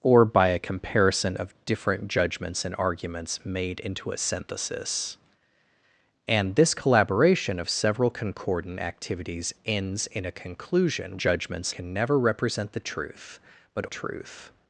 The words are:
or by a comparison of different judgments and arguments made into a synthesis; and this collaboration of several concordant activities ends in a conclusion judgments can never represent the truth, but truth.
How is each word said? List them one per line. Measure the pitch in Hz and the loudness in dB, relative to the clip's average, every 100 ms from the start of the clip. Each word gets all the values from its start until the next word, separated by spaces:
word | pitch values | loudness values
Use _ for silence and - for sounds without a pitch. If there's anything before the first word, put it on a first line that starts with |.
or | 127 120 | 8 8
by | 110 104 92 | 8 6 6
a | 87 | 2
comparison | - 95 - 110 95 - 98 101 | -2 -6 0 4 4 4 -2 -2
of | 101 _ | -8 _
different | - 110 - 95 98 | -4 -2 0 -2 -2
judgments | - 87 - 90 95 | 0 0 -2 -6 -4
and | 90 90 | -6 -2
arguments | 92 82 85 85 82 - | -2 -2 -6 -8 -8 -8
made | 101 92 92 90 | -6 -4 -4 -4
into | 92 95 - | -6 -6 -6
a | - | -6
synthesis; | - 90 - - - - - - - - _ _ _ _ _ _ _ _ _ _ - | -4 -4 -6 -8 -6 -6 -6 -6 -6 -12 _ _ _ _ _ _ _ _ _ _ 0
and | 110 95 | 0 2
this | 104 160 - | 4 4 4
collaboration | 139 120 98 98 165 185 - 90 | 4 6 6 4 4 4 0 -4
of | 85 | -4
several | - 107 107 120 | 0 0 2 0
concordant | - 107 - - 87 85 90 | 0 -6 -4 -2 -2 -4 -6
activities | 87 - - 92 90 85 87 - - | -6 -8 -8 -6 -6 -6 -8 -8 -4
ends | 104 95 101 - | -2 -2 -4 -6
in | 107 | -6
a | 92 | -8
conclusion | - 90 90 - 180 175 - 92 92 | -10 -12 -14 0 2 2 -2 -8 -2
judgments | 92 87 - 85 - | 0 0 -2 -6 -6
can | - 87 | -8 -6
never | 95 120 143 | -2 2 4
represent | 117 107 117 - 101 | 2 2 -2 -2 -6
the | 110 | -6
truth, | - - 71 - - - - - _ | -8 -8 -8 -10 -20 -20 -20 -20 _
but | - - | -8 -8
truth. | - - - - - - _ | -8 -8 -8 -12 -16 -20 _